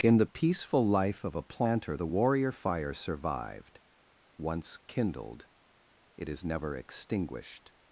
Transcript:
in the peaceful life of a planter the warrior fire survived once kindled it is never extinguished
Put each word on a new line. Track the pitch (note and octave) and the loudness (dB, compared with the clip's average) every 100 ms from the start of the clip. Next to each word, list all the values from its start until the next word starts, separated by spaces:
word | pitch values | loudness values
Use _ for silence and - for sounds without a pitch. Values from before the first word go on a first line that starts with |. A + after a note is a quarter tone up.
in | A#2 A2+ | 10 8
the | |
peaceful | G#2+ - E3 F3+ - C#3+ | 6 2 0 0 0 2
life | A2 G2+ F#2+ G2+ | 4 4 2 -2
of | F#2+ | -6
a | D2+ | -6
planter | - - A#2+ A#2 - | -8 -2 0 0 -2
the | D2 E2 | -4 0
warrior | F2+ B2 C#3 C3 | 2 2 2 0
fire | C3+ - E2+ D2 | -2 -2 -2 -4
survived | C2+ - D2+ D#2 C2 G#1+ G#1 - - _ _ _ _ _ - | -6 -6 -4 -2 -4 -6 -12 -18 -20 _ _ _ _ _ -8
once | D#2+ E2 - - | -4 -4 -6 -14
kindled | - - A2 C2 G#1+ A#1 - _ _ _ _ _ _ - | -6 -2 -2 -2 -10 -12 -18 _ _ _ _ _ _ -10
it | D#2+ | -8
is | D2 | -6
never | E2 D#2+ D2+ | -4 -4 -4
extinguished | C2+ - - - G#2 E2+ A#1+ - - - _ _ | -6 -8 -14 -4 -4 -2 -6 -12 -18 -20 _ _